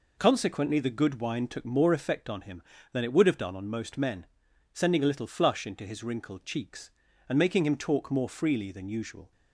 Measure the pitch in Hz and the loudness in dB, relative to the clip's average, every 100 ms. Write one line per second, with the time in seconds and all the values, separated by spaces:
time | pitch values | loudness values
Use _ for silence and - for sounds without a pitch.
0 | _ _ 196 262 190 - 143 147 127 113 | _ _ 4 4 0 -2 0 0 0 2
1 | 151 131 117 117 120 139 113 127 170 156 | 0 0 -4 -2 -4 -6 -2 2 4 4
2 | - 156 - 101 95 90 _ - - 127 | 0 -4 -4 -10 -10 -16 _ -20 -8 -4
3 | 120 139 185 165 95 92 101 113 113 - | 2 6 6 4 -6 -6 -6 -6 -6 -4
4 | 135 95 - _ _ _ _ - 175 165 | -4 -4 -12 _ _ _ _ -2 2 4
5 | 143 139 110 - 165 110 107 95 104 107 | 2 0 -6 2 2 2 -8 -10 -10 -8
6 | 113 117 - 95 - 147 104 - - _ | -6 -8 -8 -14 -8 -8 -8 -16 -20 _
7 | _ _ - 135 180 190 151 143 - 143 | _ _ 0 2 4 4 2 0 0 0
8 | - 139 123 - 160 127 98 95 95 113 | 0 -2 -2 -2 0 0 -4 -10 -6 -6
9 | 107 - 82 _ _ | -6 -14 -20 _ _